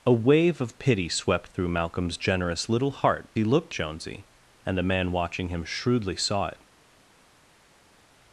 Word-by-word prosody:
A 125 - +6
wave 150 +7 +5
of 120 -2 -6
pity 105 -11 +2
swept - - 0
through 90 -2 -3
Malcolm's 85 +1 -2
generous 90 -4 0
little 120 +5 +1
heart 135 -2 0
he 110 - 0
looked 155 +9 +1
Jonesy, 80 -1 -7 0.4
and 95 - -2
the 90 +1 0
man 90 -1 +1
watching 90 +1 -3
him 85 -2 -6
shrewdly 115 -7 -1
saw - - 0
it. - - -12
95 Hz, 150 wpm, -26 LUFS, 85-125 Hz, 0.4 s, A